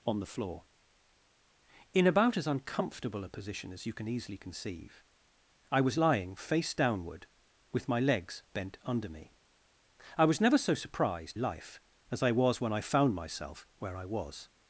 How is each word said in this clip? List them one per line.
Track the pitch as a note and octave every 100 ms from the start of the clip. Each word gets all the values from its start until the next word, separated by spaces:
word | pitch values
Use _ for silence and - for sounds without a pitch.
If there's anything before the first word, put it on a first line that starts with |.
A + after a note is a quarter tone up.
On | - G#2
the |
floor. | F#2 - G2 E2 _ _ _ _ _ _ _ _ _ _ _ - -
In | F#3+ F3+
about | E3 A#3+ G3
as | D3+
uncomfortable | C#3 - - G3 - B2 G#2
a | F#2
position | - G2+ F#2+ F#2
as | F#2
you | A#2
can | - G#2+
easily | A#2+ - G2
conceive. | F#2+ F2 A2 E2+ C#2+ - _ _ _ _ _ _ _
I | C3+
was | C3 B2+
lying | D#3+ A#2 F2+
face | F#2+ - D#3+ E3
downward, | - C3 G2+ E2+ D#2+ - _ _ _ _
with | A#2+ -
my | A#2+
legs | C3+ A2 F2 - _
bent | - F#2+ -
under | - A#2+ G2+
me. | D#2 - _ _ _ _ _ _ _ - -
I |
was | D#3+ E3
never | A3 C#4+
so | -
surprised | D#3 - - C3 E2+ D#2+
life | G#2+ A#2+ E2 - - _ _ _
as | A#2+
I | B2+
was | A#2 B2+ A#2
when | A#2
I | G#2+
found | - C#3 C#3
myself | F2+ D#2+ - D2 D2 - _
where | G2+ F#2
I |
was. | F#2 G#2+ D2 - - _